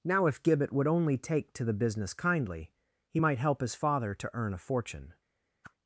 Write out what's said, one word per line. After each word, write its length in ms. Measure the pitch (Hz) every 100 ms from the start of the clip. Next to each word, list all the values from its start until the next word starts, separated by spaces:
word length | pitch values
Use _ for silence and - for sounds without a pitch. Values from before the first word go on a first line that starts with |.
Now 220 | 160 190
if 160 | 170 -
Gibbet 320 | 165 151 143
would 140 | 135 143
only 300 | 170 160 135
take 360 | - 156 -
to 120 | -
the 80 | 117
business 420 | 104 117 107 101
kindly, 580 | - 175 170 107 82 80 _ _ _ _
he 100 | 160
might 220 | 160 127
help 200 | 147 143
his 160 | 123
father 400 | - 151 143 110
to 160 | 98 -
earn 200 | 117 107
a 60 | 92
fortune!" 560 | - 127 - 76 71 - _ _ _ _ - _